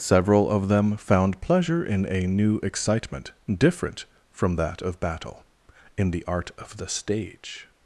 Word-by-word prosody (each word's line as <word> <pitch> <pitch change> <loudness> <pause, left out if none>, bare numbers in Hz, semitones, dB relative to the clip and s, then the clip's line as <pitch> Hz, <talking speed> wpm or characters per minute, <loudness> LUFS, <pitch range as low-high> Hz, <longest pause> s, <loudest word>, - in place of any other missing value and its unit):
Several 100 +2 +5
of 100 -2 +1
them 105 +1 +3
found 95 -3 +2
pleasure 170 -1 +2
in 100 -2 -1
a 95 -1 -2
new 105 +3 +2
excitement 100 - -3
different - - +1 0.3
from 90 -2 -1
that 80 -2 -3
of 90 0 -6
battle, 80 -2 -7 0.5
in 95 -2 0
the 85 -1 -5
art 90 0 -4
of - - -15
the - - -10
stage. 105 +1 -6
95 Hz, 155 wpm, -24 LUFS, 90-105 Hz, 0.5 s, Several